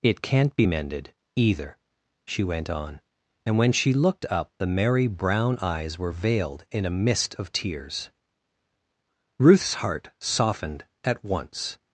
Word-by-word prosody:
"It 115 -4 +3
can't 140 +1 +2
be 115 - +5
mended, 75 -6 -3 0.2
either," 110 -5 +1 0.5
she 105 - -2
went 85 -3 -4
on, 75 -2 -7 0.5
and 110 0 +1
when 120 +2 +5
she 135 - +3
looked 180 +8 +2
up - - -2
the 95 - -3
merry 120 +8 +2
brown 105 +5 0
eyes 80 -3 -4
were 90 -1 -4
veiled 85 -5 -2
in 105 -4 -2
a - - -1
mist 100 +5 +1
of - - -9
tears. - - -4 1.3
Ruth's 175 +8 +8
heart - - -5
softened 75 -2 -1 0.2
at - - -1
once. - - -5
100 Hz, 145 wpm, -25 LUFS, 85-120 Hz, 1.3 s, Ruth's